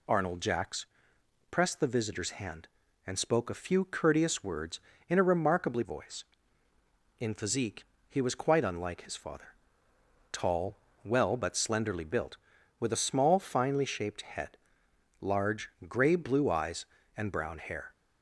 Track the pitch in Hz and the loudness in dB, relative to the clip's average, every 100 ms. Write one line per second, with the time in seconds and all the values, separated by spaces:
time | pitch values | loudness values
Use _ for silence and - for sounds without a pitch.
0 | - 107 92 90 104 85 95 - - _ | 2 2 2 -2 0 0 -2 -8 -12 _
1 | _ _ _ _ _ - 175 - 139 117 | _ _ _ _ _ 0 0 2 0 2
2 | 107 95 85 - 95 80 - _ _ _ | 0 -4 -6 -6 -8 -10 -16 _ _ _
3 | - 95 - 117 113 107 - 185 185 - | -8 -6 2 0 0 -10 0 0 2 2
4 | 160 156 165 - 98 78 82 - - _ | 4 4 2 0 -4 -4 -6 -10 -16 _
5 | _ 180 185 175 151 170 156 117 101 73 | _ 4 4 4 4 4 2 -2 -2 -6
6 | - - - _ _ _ _ _ _ _ | -10 -14 -14 _ _ _ _ _ _ _
7 | _ _ 113 104 104 143 110 - - _ | _ _ -4 -2 -2 0 -2 -6 -20 _
8 | _ 143 123 - - 160 110 87 87 87 | _ -2 -2 0 2 2 2 -2 -4 -6
9 | - - - 71 - _ _ _ _ _ | -10 -12 -10 -14 -16 _ _ _ _ _
10 | _ _ _ - 95 85 95 - _ _ | _ _ _ -2 0 2 -2 -8 _ _
11 | 101 123 95 123 92 - - 110 107 90 | 0 2 2 0 -2 -2 0 0 0 -4
12 | 78 120 71 - _ _ _ _ 117 107 | -2 -2 -4 -12 _ _ _ _ -2 0
13 | - 135 143 190 - 139 131 139 135 - | 0 2 4 4 2 0 2 0 -2 -2
14 | 107 - - - 69 - _ _ _ _ | -6 -6 -12 -10 -10 -12 _ _ _ _
15 | _ _ 95 98 101 110 - _ 87 117 | _ _ -2 0 0 -2 -8 _ -6 2
16 | 139 175 120 139 135 82 80 87 - _ | 4 4 2 2 4 2 0 -6 -12 _
17 | _ - 107 82 78 80 - 80 - _ | _ -6 -2 -2 -4 -8 -8 -8 -10 _
18 | _ _ | _ _